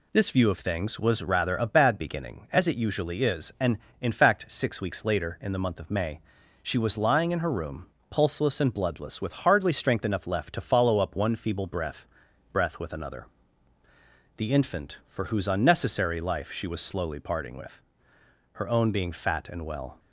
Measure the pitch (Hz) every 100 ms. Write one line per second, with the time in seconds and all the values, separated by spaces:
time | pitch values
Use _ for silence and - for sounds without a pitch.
0 | _ 208 208 131 113 92 92 85 104 -
1 | 113 107 85 92 87 92 113 151 135 104
2 | - 73 62 52 107 165 175 120 113 101
3 | 85 90 123 82 - - 127 110 - _
4 | 123 110 135 - - - 127 - 92 -
5 | 110 104 85 80 101 95 95 85 82 104
6 | 85 76 _ _ _ _ - 123 110 107
7 | 107 143 170 175 165 110 76 67 - _
8 | _ - 147 - 147 - 139 104 90 78
9 | 71 - 98 - 175 202 185 151 - 117
10 | 107 98 - 85 - - - 123 123 104
11 | 95 95 107 113 113 98 95 87 78 -
12 | - _ _ _ _ 98 87 - 82 82
13 | 71 65 - _ _ _ _ _ _ _
14 | _ _ _ - 110 139 131 82 69 -
15 | _ - 90 110 95 95 131 170 123 -
16 | 90 85 87 82 - - 92 87 - 95
17 | 87 73 - 82 64 64 - - _ _
18 | _ _ _ _ _ - 95 117 113 101
19 | 90 80 95 78 - 87 78 73 65 -
20 | _